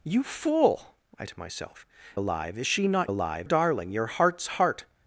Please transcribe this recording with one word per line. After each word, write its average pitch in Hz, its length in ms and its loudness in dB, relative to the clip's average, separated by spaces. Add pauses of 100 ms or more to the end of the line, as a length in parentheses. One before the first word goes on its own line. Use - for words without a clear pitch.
"You 214 200 0
fool!" - 720 2 (240)
I 107 80 -8
to - 100 -16
myself; - 480 -12 (280)
"alive, 90 440 -2
is 120 100 -4
she 196 220 0
not 190 240 0
alive 87 440 -4
darling, 151 480 0
your 110 160 -2
heart's 175 400 2
heart? - 380 0 (220)